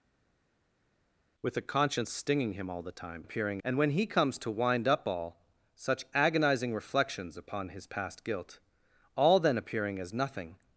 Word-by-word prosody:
with - - -3
a - - +1
conscience 140 -5 +1
stinging 140 -7 0
him 95 -1 -7
all 90 -1 -6
the 90 - -10
time 85 -3 -12
appearing! 105 +1 -4
And 130 +1 -1
when 150 -1 +4
he 205 +9 +2
comes 165 - +2
to 115 - -4
wind 120 +1 +1
up - - +3
all, 85 -1 -5 0.3
such - - -2
agonizing 140 -5 +4
reflections 100 - -2
upon 95 +1 -7
his 95 +1 -13
past - - -7
guilt! - - -6 0.6
All 185 +5 +8
then 150 -9 +4
appearing 105 -2 -3
as 90 +3 -9
nothing! 100 -10 -4
115 Hz, 160 wpm, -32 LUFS, 95-140 Hz, 0.6 s, All